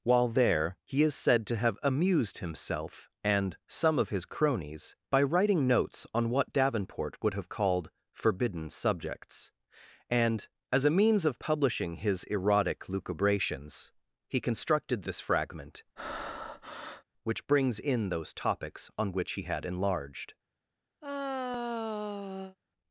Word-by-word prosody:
While 125 Hz, 0 st, +4 dB
there 95 Hz, -8 st, +2 dB
he 140 Hz, +2 st, +2 dB
is 155 Hz, -1 st, +3 dB
said 120 Hz, -4 st, +5 dB
to 120 Hz, -, +1 dB
have 115 Hz, -2 st, +1 dB
amused 145 Hz, -, +2 dB
himself 80 Hz, -3 st, -3 dB, 0.2 s
and 100 Hz, -3 st, +1 dB
some 160 Hz, -3 st, +4 dB
of -, -, +1 dB
his 95 Hz, -3 st, -1 dB
cronies 90 Hz, -, -2 dB, 0.2 s
by 135 Hz, 0 st, +5 dB
writing 175 Hz, 0 st, +3 dB
notes 125 Hz, -2 st, +2 dB
on 115 Hz, 0 st, 0 dB
what 135 Hz, +2 st, 0 dB
Davenport 130 Hz, -8 st, -1 dB
would -, -, +1 dB
have -, -, -6 dB
called 90 Hz, -5 st, 0 dB, 0.2 s
"Forbidden 95 Hz, -7 st, -1 dB
Subjects," -, -, -1 dB, 0.6 s
and, 115 Hz, -2 st, +2 dB, 0.2 s
as 130 Hz, +2 st, +3 dB
a 150 Hz, +4 st, +4 dB
means 210 Hz, -1 st, +5 dB
of 150 Hz, -6 st, +1 dB
publishing 135 Hz, -, 0 dB
his 95 Hz, -1 st, 0 dB
erotic 100 Hz, -1 st, +1 dB
lucubrations, 95 Hz, -5 st, -1 dB, 0.4 s
he -, -, 0 dB
constructed 125 Hz, -, +1 dB
this -, -, +1 dB
fragment, -, -, -2 dB, 1.4 s
which 115 Hz, -, -3 dB
brings 135 Hz, -6 st, +3 dB
in 120 Hz, -8 st, 0 dB
those 80 Hz, -3 st, -2 dB
topics -, -, -3 dB
on 105 Hz, -3 st, -1 dB
which 90 Hz, -1 st, -2 dB
he -, -, -5 dB
had -, -, -4 dB
enlarged. 90 Hz, -6 st, -3 dB
115 Hz, 125 wpm, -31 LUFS, 95-135 Hz, 1.4 s, said